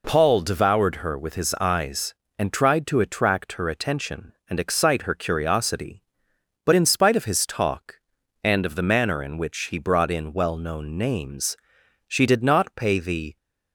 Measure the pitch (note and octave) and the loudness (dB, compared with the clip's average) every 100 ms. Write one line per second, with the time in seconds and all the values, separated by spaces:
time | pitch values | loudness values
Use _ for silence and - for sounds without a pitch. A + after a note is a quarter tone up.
0 | - D3+ D#3 A2+ E2 F#2 G2+ G#2+ G2 D#2 | 2 4 6 4 2 2 4 4 2 0
1 | E2+ C#2+ D#2 - D#2+ - F#2 F2+ C#2+ C#2 | -6 -4 -6 -4 -4 -2 0 0 -2 -6
2 | - _ _ - G2 - C3+ D#3 D3 C3+ | -8 _ _ -4 -4 2 2 2 0 0
3 | G2 - G#2+ F#2+ - - E2+ D#2 - C#3+ | 0 2 2 2 -4 -6 -6 -4 -4 -4
4 | - C#2+ - _ _ E2+ F2 - D#3+ C3 | -6 -10 -14 _ _ -4 -2 2 2 2
5 | - D#2+ - E2 D2+ G#2 - - D2+ - | -2 -6 -2 -2 0 0 -2 -6 -8 -14
6 | _ _ _ _ _ _ - F3+ E3 - | _ _ _ _ _ _ 2 4 4 4
7 | F#3+ A#3 - F#2 - - E2+ C2 - - | 2 2 -2 -4 -4 -2 -2 -2 -12 -20
8 | _ _ _ _ G#2 G2 F2+ D#2 F2+ A#2 | _ _ _ _ 0 0 0 -2 2 2
9 | A2+ D2+ C#2+ D#2 D#2+ - - E2+ E2+ F2+ | 2 -2 -6 -6 -6 -6 -8 -6 0 2
10 | E2 E2+ D2+ E2 F2 E2 E2 D#2+ D2+ D#2+ | 2 -2 -4 -2 -2 -2 -6 -6 -6 -4
11 | B2 A2 C2+ C#2 - - _ _ _ _ | -2 -4 -6 -6 -8 -8 _ _ _ _
12 | _ - B2+ B2 C3 D#3 G3 - A2+ G2 | _ 0 4 4 4 2 0 -4 0 0
13 | F2 E2+ D2+ - _ _ _ | 0 -4 -6 -14 _ _ _